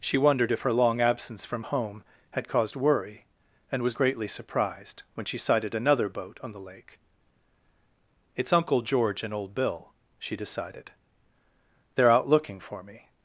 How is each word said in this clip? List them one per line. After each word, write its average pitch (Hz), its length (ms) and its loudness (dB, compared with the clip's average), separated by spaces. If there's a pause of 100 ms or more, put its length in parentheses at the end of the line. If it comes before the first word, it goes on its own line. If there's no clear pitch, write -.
She - 160 -2
wondered 135 340 4
if 113 120 0
her 123 100 2
long 120 260 4
absence 120 460 0
from 113 180 -8
home 107 440 -6 (260)
had - 180 -6
caused 113 280 0
worry 113 500 0 (440)
and 127 120 -2
was 120 140 0
greatly 127 320 0
surprised - 800 -6 (100)
when 110 120 -8
she - 120 -6
sighted 110 380 0
another 120 320 2
boat 95 340 -10
on 117 120 -12
the 98 80 -14
lake. 95 400 -18 (1400)
"It's - 160 0
Uncle 165 260 4
George 113 420 0
and 107 120 -6
Old 101 200 -6
Bill," 104 380 -4 (260)
she - 200 -8
decided. - 540 -8 (1040)
"They're 123 140 8
out 120 200 4
looking 143 320 2
for - 220 -12
me." 104 260 -20 (140)